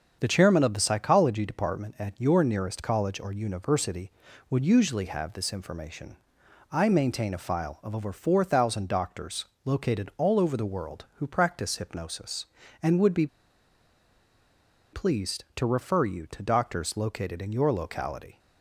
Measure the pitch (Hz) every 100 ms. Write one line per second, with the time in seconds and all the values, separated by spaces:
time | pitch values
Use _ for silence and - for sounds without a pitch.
0 | _ _ 123 - 190 175 131 104 - 107
1 | - 185 151 110 104 - 87 104 101 -
2 | 101 - 123 180 139 104 92 - - 113
3 | 98 95 98 101 107 92 117 147 - 90
4 | 98 _ - - _ 131 143 247 185 110
5 | 90 78 80 95 - 101 92 85 80 -
6 | 104 107 _ _ _ - _ 147 214 180
7 | 135 - 107 90 - 87 80 - 113 110
8 | 104 - - 190 185 139 120 110 92 95
9 | 87 - 78 - - _ 131 139 135 110
10 | 95 - 170 214 175 131 107 95 78 -
11 | - _ 143 - 175 - 95 - - -
12 | 82 - - - - _ - - 160 175
13 | 202 175 151 _ _ _ _ _ _ _
14 | _ _ _ _ _ _ _ _ _ -
15 | 196 120 92 - - - 120 123 - 185
16 | 117 90 78 - 101 117 120 87 82 -
17 | 107 - 92 87 98 113 147 101 78 -
18 | - - - - _ _